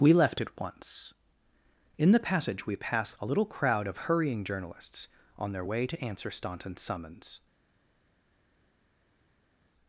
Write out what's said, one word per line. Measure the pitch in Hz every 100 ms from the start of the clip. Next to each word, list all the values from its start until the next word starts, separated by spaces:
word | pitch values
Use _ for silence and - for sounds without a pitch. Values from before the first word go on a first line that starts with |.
We | 143
left | 170 143 -
at | 110 -
once. | 90 - - - - _ _ _ _ _ _ _ _ -
In | 160
the | 226
passage | 226 175 127 98
we | -
pass | 101 - 117 107 -
a | 110
little | 160 208
crowd | - 139 107 98
of | 92
hurrying | - 165 156 113 98
journalists | 98 87 - - - - _ _ -
on | 104
their | 95
way | 92 113 127
to | 160
answer | 120 101 104
Staunton's | - 95 87 98 87
summons. | - 90 82 98 - - _ _ _ _ _ _ _ _ _ _ _ _ _ _ _ _ _ _ _ _ _ _ _ _